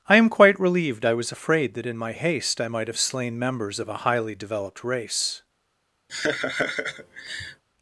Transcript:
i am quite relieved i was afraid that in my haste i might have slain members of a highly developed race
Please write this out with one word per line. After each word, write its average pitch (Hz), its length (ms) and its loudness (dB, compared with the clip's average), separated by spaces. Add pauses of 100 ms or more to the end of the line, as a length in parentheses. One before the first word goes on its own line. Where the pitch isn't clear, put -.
i 196 80 8
am 226 140 8
quite 202 300 8
relieved 175 460 0
i 117 80 6
was 117 180 -2
afraid 147 440 0
that 117 100 -6
in 120 120 -6
my 113 140 -6
haste 143 480 -2
i 117 80 -2
might 113 200 -2
have 113 100 -6
slain 120 400 -2
members 117 420 -4
of 107 80 -6
a 104 100 -8
highly 117 360 0
developed 101 500 -8
race 120 600 -4 (2500)